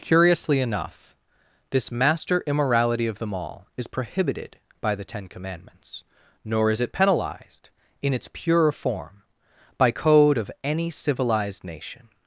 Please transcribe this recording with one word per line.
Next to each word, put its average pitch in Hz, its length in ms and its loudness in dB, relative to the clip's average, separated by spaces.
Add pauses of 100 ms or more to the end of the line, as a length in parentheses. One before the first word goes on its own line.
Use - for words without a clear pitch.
Curiously 165 580 4
enough, 104 540 -4 (560)
this - 220 0
master 151 560 0
immorality 120 580 2
of 113 140 -4
them 104 160 -4
all 90 320 -8 (100)
is 120 80 -2
prohibited - 720 -4 (240)
by 107 140 0
the 98 100 -10
Ten 101 220 -10
Commandments, - 760 -12 (400)
nor 110 280 2
is 110 100 0
it 120 100 -2
penalized, 143 800 -2 (320)
in 139 120 0
its 123 180 -4
pure 165 400 2
form, - 520 -6 (540)
by 120 140 4
code 147 480 4
of 104 140 -6 (120)
any 160 280 -2
civilized 113 720 0
nation. 85 460 -12 (160)